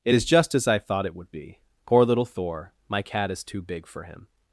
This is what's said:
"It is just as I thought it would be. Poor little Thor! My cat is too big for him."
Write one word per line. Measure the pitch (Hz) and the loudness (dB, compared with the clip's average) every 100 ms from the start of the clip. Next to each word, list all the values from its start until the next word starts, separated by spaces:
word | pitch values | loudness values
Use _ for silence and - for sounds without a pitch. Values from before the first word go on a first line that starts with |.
"It | 120 | 4
is | 123 | 2
just | - 165 160 | 6 4 4
as | 135 117 | 0 2
I | 104 | 0
thought | - 98 98 | 0 -4 -4
it | |
would | 85 87 | -10 -14
be. | 78 73 - _ _ | -14 -14 -20 _ _
Poor | - 123 | 2 4
little | 120 120 | 6 2
Thor! | 120 - 87 80 85 _ _ | -2 -6 -6 -8 -12 _ _
My | 101 | -6
cat | - 107 98 | -4 -4 -4
is | 92 | -6
too | - 101 | -10 -12
big | 90 87 | -10 -12
for | - - | -12 -16
him." | 90 80 101 _ _ | -16 -18 -20 _ _